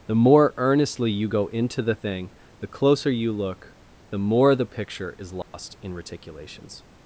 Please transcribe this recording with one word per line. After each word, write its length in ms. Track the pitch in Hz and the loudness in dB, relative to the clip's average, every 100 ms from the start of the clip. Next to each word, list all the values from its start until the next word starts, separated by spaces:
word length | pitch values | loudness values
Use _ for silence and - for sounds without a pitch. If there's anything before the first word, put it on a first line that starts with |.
| - | 0
The 80 | |
more 380 | 110 120 151 147 - | 4 8 8 6 2
earnestly 540 | 127 143 143 - 117 | 0 2 0 -2 -2
you 180 | 101 107 | -2 -2
go 200 | 104 101 | -2 -2
into 340 | 113 123 - | -2 -4 -2
the 140 | 113 | -4
thing, 380 | 107 104 92 90 - - - | -4 -4 -6 -10 -16 -20 -16
the 80 | - | -16
closer 440 | - 139 143 147 | 0 2 2 0
you 220 | 120 113 | 0 -2
look, 420 | 104 95 92 - - - - - | -2 -4 -6 -16 -20 -20 -20 -10
the 80 | 101 | -4
more 380 | 101 117 139 | 0 4 4
the 100 | 135 | 4
picture 500 | 120 - 104 - 92 - | 0 -6 -10 -8 -10 -10
is 140 | 92 | -12
lost 420 | 92 - 90 - - | -12 -12 -14 -16 -14
in 120 | 98 | -12
reticulations. 880 | 87 82 85 - 76 76 - - - - - | -12 -12 -16 -16 -16 -16 -18 -18 -20 -20 -20